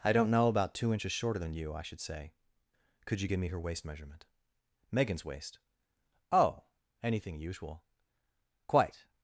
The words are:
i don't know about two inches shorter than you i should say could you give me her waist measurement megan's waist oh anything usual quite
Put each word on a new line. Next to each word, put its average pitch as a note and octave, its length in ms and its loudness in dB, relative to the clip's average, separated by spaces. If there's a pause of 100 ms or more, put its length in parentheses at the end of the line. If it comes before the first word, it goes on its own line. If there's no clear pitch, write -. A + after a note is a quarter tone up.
i G#2+ 100 4
don't A2+ 180 6
know A#2 160 6
about G#2 260 2
two A#2 200 0
inches G#2 180 -2
shorter A2+ 280 -2
than E2 140 -4
you D#2 220 -6
i D#2+ 80 -8
should - 160 -12
say D2+ 340 -10 (720)
could G2+ 160 -2
you G2 60 -2
give G2 120 0
me F2+ 100 -2
her E2+ 120 -6
waist E2+ 240 -6
measurement D2+ 440 -14 (640)
megan's G#2+ 360 0
waist C#2 340 -10 (720)
oh D#3+ 360 4 (340)
anything G#2+ 360 -2
usual D#2+ 460 -10 (840)
quite - 420 2 (160)